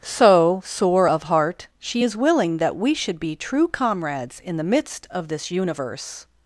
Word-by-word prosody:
So, 185 - +5
sore 185 -2 +2
of 160 -2 +2
heart, 160 0 0
she 240 0 -2
is 240 -3 0
willing 260 - +2
that 165 - -1
we 250 - +1
should 200 - -4
be 160 -1 -5
true 280 - 0
comrades 160 - -4
in 175 -3 -6
the 160 +4 -4
midst 275 +2 -1
of 180 -3 -7
this 155 +1 -6
universe. 165 -8 -6
180 Hz, 175 wpm, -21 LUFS, 160-240 Hz, -, So